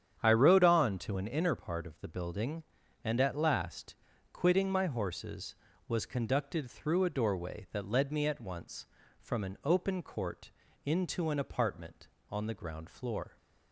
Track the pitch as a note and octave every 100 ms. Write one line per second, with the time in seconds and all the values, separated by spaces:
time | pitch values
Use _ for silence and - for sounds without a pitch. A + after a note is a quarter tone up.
0 | _ _ A2+ A2+ C#3+ F#3+ F3 E3+ B2 F#2+
1 | - F#2+ G2 D3 F3+ B2 - E2+ D#2+ -
2 | E2+ F2+ F2 F2+ B2 E3 - _ _ _
3 | A2 A#2 C3+ C3+ D#3+ A2 E2+ - - -
4 | _ _ _ - F3+ F3+ F#3+ F#3+ F#3 A#2
5 | G2 - F#2+ F2+ - - _ _ - A#2
6 | - B2+ A2+ C3+ - E3 B2+ - D3+ F3
7 | F#3 C#3 A2 F#2 F2 E2+ - G#2 G2 A#2+
8 | C#3 D3+ D3 C#3+ G2+ F2 - - - _
9 | - _ - A#2 F#2+ F#2+ C#3 F3 - F#3
10 | - - F2+ - - _ _ _ - E3+
11 | F3+ - D#3+ D3 C3+ - A2 F2 E2+ -
12 | - _ _ G#2 G#2+ A2 E2+ D#2+ E2 -
13 | B2 G#2 - - _ _ _